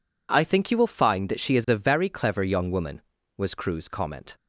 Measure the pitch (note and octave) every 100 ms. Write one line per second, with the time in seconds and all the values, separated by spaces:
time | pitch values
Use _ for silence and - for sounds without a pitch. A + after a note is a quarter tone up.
0 | _ _ - C#3 D#3+ F#3+ G3 A#3 A#3 -
1 | A#2+ F#2+ F#2+ A#2 - B2+ A2+ A2 C3+ D3+
2 | F#3+ - A2+ G2+ F#2+ F#2 F2+ F#2 D#2 -
3 | _ _ _ - G2 - - E2 - -
4 | E2 C#2+ - -